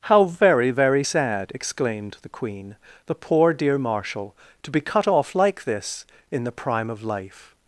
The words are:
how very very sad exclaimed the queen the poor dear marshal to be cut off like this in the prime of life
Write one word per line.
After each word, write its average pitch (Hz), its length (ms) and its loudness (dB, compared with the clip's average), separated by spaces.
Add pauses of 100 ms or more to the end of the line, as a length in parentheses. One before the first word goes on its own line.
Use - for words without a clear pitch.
how 208 180 6
very 170 480 4
very 135 320 2
sad 117 520 -2
exclaimed 107 680 -6
the - 60 -20
queen 101 480 -10 (300)
the - 100 -6
poor 165 360 4
dear 143 260 0
marshal 107 540 -4 (300)
to - 80 -14
be 147 100 0
cut - 280 0
off 156 260 0
like 190 300 0
this - 400 -6 (260)
in 123 140 -4
the 120 80 -6
prime 113 360 -4
of 110 140 -10
life 101 480 -10 (160)